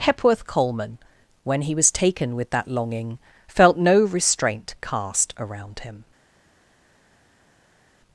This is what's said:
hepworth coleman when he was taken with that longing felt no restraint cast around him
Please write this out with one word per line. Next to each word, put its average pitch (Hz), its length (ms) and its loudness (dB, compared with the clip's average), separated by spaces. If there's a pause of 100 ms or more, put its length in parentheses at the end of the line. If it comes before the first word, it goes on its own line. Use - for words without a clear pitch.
hepworth 247 460 2
coleman 117 500 -4 (460)
when 135 180 -2
he 151 140 -4
was 160 160 4
taken 165 440 0
with 120 140 -4
that 120 180 -2
longing 117 520 -6 (260)
felt 175 320 6
no 180 260 6
restraint 139 760 -2
cast - 560 -4
around 101 440 -12
him 110 240 -16 (2000)